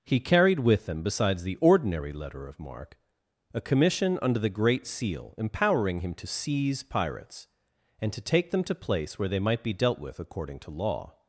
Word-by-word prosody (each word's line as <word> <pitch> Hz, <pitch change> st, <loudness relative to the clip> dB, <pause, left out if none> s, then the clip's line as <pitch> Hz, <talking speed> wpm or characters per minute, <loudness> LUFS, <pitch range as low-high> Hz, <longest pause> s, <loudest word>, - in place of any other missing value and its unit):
He 130 Hz, -, +1 dB
carried 175 Hz, +8 st, +5 dB
with 115 Hz, -7 st, +3 dB
him, 80 Hz, -1 st, -5 dB
besides 100 Hz, -3 st, 0 dB
the 95 Hz, 0 st, -5 dB
ordinary 105 Hz, -, +4 dB
letter 70 Hz, -2 st, -11 dB
of 70 Hz, -, -17 dB
marque, -, -, -14 dB, 0.6 s
a -, -, -4 dB
commission 180 Hz, +6 st, +3 dB
under 125 Hz, -2 st, +1 dB
the 110 Hz, 0 st, 0 dB
Great 115 Hz, +6 st, +1 dB
Seal -, -, -6 dB
empowering 110 Hz, -, +1 dB
him 90 Hz, -1 st, -6 dB
to -, -, -13 dB
seize 140 Hz, -3 st, -2 dB
pirates, 130 Hz, -, -5 dB, 0.5 s
and 110 Hz, -1 st, -3 dB
to -, -, -8 dB
take 170 Hz, +1 st, +1 dB
them 190 Hz, -1 st, +1 dB
to 190 Hz, +2 st, -4 dB
place 80 Hz, -, -4 dB
where 100 Hz, -2 st, -1 dB
they 100 Hz, 0 st, -1 dB
might 115 Hz, +4 st, 0 dB
be 115 Hz, -, -2 dB
dealt 120 Hz, +5 st, +1 dB
with 70 Hz, -3 st, -12 dB
according 70 Hz, -4 st, -9 dB
to -, -, -16 dB
law. -, -, -5 dB
110 Hz, 190 wpm, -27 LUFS, 90-145 Hz, 0.6 s, carried